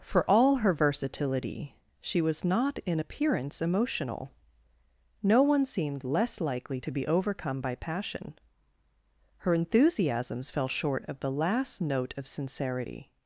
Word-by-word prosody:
For 180 -4 +1
all 255 +7 +7
her 210 -7 +3
versatility, 140 -2 -1 0.3
she 175 - 0
was 160 -1 0
not 235 +11 +1
in 170 -4 -2
appearance 155 - -1
emotional; 190 +9 -1 0.9
no 220 +6 +7
one 285 -1 +4
seemed 145 - -3
less 170 - 0
likely 135 -3 -3
to - - -6
be 140 -1 -3
overcome 165 -6 -1
by 130 -2 -2
passion. 170 - -7 1.0
Her 175 -3 +2
enthusiasms 165 - +2
fell 135 -3 -1
short 135 0 -2
of 135 - -8
the 135 - -2
last 200 - 0
note 135 -6 -1
of 135 - -8
sincerity. 130 -3 -5
160 Hz, 135 wpm, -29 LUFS, 135-205 Hz, 1.0 s, all